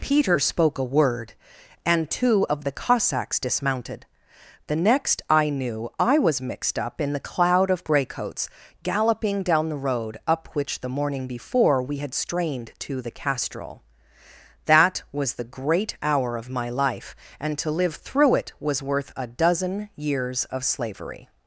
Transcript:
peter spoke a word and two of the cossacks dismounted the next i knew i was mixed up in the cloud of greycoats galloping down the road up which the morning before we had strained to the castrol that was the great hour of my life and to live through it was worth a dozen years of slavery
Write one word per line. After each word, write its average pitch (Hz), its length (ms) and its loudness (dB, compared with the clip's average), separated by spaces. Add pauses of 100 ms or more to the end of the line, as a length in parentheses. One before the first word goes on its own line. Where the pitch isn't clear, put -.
peter 269 380 2
spoke 156 400 0
a 135 40 -2
word 123 520 0 (500)
and 165 240 2
two 220 400 4
of 147 160 -2
the 139 60 -2
cossacks - 680 -2
dismounted 127 680 -4 (580)
the 151 100 -2
next 202 540 2
i 156 220 4
knew 120 480 -4
i 226 180 4
was 185 240 2
mixed - 380 -4
up 113 200 -6
in 143 140 0
the 143 60 -2
cloud 180 500 2
of 185 140 0
greycoats 131 680 -2 (320)
galloping 202 600 0
down 160 260 2
the 151 80 -4
road 120 480 -2
up 160 280 0
which - 280 -2
the 127 80 -4
morning 139 380 -2
before 135 580 2
we 143 140 -4
had 139 180 -6
strained 151 640 -4
to 131 240 -6
the 117 80 -6
castrol 113 720 -6 (840)
that 160 360 6 (100)
was 143 220 -2
the 120 100 -6
great 156 560 -2
hour 131 360 0
of 117 120 -8
my 123 220 -4
life 123 460 -2 (240)
and 151 180 -4
to 160 120 -4
live 165 260 -2
through 262 400 4
it - 240 -4
was 147 220 -2
worth 139 340 -4
a 127 100 -4
dozen 180 680 0
years 135 500 -4
of 131 180 -6
slavery 95 640 -6 (180)